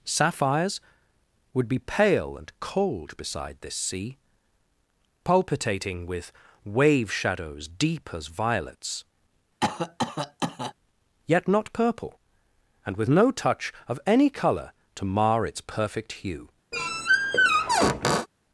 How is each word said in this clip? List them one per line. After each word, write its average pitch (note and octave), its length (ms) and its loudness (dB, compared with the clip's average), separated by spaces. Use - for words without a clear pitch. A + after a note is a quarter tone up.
Sapphires D#3 760 0
would B2+ 140 0
be B2+ 120 0
pale G#2+ 580 2
and D2+ 220 -16
cold C#3 580 -4
beside C#2+ 440 -8
this D2 140 -10
sea, G2+ 420 -6
palpitating G2+ 840 0
with F2 240 -8
wave B2 480 4
shadows D#2+ 560 -4
deep D3+ 460 -4
as D#2+ 140 -10
violets, F2+ 800 -4
yet E3+ 220 2
not G#3 240 2
purple, - 480 -2
and G2 120 -6
with A2 140 0
no F#3+ 220 6
touch - 420 -2
of B2 180 -4
any C4 240 6
color F#2+ 420 -2
to - 80 -6
mar G#2+ 420 2
its - 140 -8
perfect - 520 -6
hue. - 400 -8